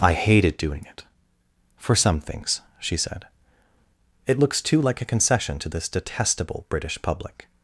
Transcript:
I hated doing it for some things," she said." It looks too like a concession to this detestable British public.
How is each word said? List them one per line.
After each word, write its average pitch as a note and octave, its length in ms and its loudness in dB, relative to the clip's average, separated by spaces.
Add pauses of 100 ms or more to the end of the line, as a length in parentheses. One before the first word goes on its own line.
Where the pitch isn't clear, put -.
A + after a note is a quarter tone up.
I F2+ 100 6
hated G2 440 4
doing D2 300 -6
it - 160 -20 (720)
for - 180 0
some E2+ 280 2
things," - 400 -6 (180)
she - 160 -4
said." - 300 -6 (1000)
It C3+ 140 2
looks C#3 220 2
too D#3+ 180 2
like C3 220 0
a - 100 -4
concession A2+ 460 0
to - 100 -8
this E2 220 -6
detestable - 800 -4
British - 320 -4
public. - 480 -6 (140)